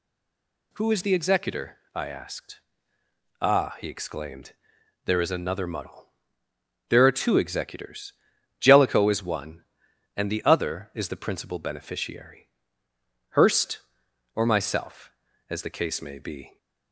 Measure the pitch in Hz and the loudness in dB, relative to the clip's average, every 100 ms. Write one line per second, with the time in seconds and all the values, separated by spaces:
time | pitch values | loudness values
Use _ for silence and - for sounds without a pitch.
0 | _ _ _ _ _ _ _ - 220 214 | _ _ _ _ _ _ _ -4 -2 0
1 | 202 185 156 190 - 73 69 - _ 85 | 0 0 2 0 0 -6 -10 -16 _ -8
2 | 71 69 64 - - - _ _ _ _ | -6 -10 -12 -16 -18 -20 _ _ _ _
3 | _ _ _ _ 92 101 71 - 80 - | _ _ _ _ 0 0 -2 -8 -12 -10
4 | - 78 76 65 - _ _ _ _ _ | -10 -8 -8 -12 -18 _ _ _ _ _
5 | - 90 85 90 90 92 87 80 - - | -2 0 0 -2 -4 -4 -4 -6 -10 -18
6 | - _ _ _ _ _ _ _ _ 117 | -20 _ _ _ _ _ _ _ _ 6
7 | 131 135 - 170 87 92 87 - 73 73 | 6 4 2 2 2 -4 -6 -10 -14 -14
8 | - _ _ _ _ _ 131 143 131 110 | -18 _ _ _ _ _ 8 10 8 4
9 | 104 104 90 78 76 82 _ _ _ _ | 2 0 -4 -8 -8 -18 _ _ _ _
10 | _ - 104 107 135 156 78 85 101 117 | _ -6 -4 0 4 4 2 -6 -10 -8
11 | 98 95 - 95 92 87 78 76 - 90 | -6 -6 -6 -8 -6 -8 -6 -10 -10 -8
12 | - - - - _ _ _ _ _ _ | -8 -10 -16 -20 _ _ _ _ _ _
13 | _ _ _ - 202 - - - _ _ | _ _ _ 6 6 4 -4 -8 _ _
14 | _ _ _ - 117 107 - 87 - - | _ _ _ -2 2 2 0 -4 -4 -18
15 | - _ _ _ _ 85 - - 85 - | -20 _ _ _ _ -8 -8 -6 -6 -6
16 | 71 69 76 71 - _ _ _ _ | -10 -12 -12 -12 -14 _ _ _ _